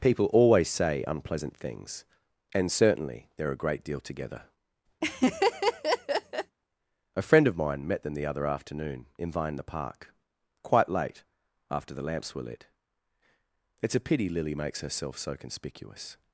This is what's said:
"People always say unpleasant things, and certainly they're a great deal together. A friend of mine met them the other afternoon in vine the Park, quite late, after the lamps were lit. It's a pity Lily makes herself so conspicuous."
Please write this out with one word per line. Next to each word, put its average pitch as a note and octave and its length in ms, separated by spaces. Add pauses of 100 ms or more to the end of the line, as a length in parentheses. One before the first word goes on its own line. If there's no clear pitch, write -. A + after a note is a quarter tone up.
"People A#2 320
always A2+ 340
say D#2 400
unpleasant D2+ 480
things, - 500 (480)
and F#2 180
certainly D2+ 680
they're D2+ 140
a C2+ 40
great D2 280
deal D2 160
together. C2 460 (2750)
A F#2+ 60
friend D#3 240
of F#2 100
mine C#2+ 300
met F2+ 160
them D2+ 100
the D2 140
other C#2+ 200
afternoon C#2+ 600 (120)
in E2+ 120
vine D#2 260
the C2+ 60
Park, - 500 (500)
quite - 280
late, F2 340 (460)
after C#2+ 240
the C2+ 80
lamps D#2 320
were C2 80
lit. A#1 240 (1120)
It's A#2+ 140
a A#2+ 60
pity A#2 280
Lily D#2 260
makes D2 280
herself C#2+ 340
so C#2+ 200
conspicuous." - 800 (140)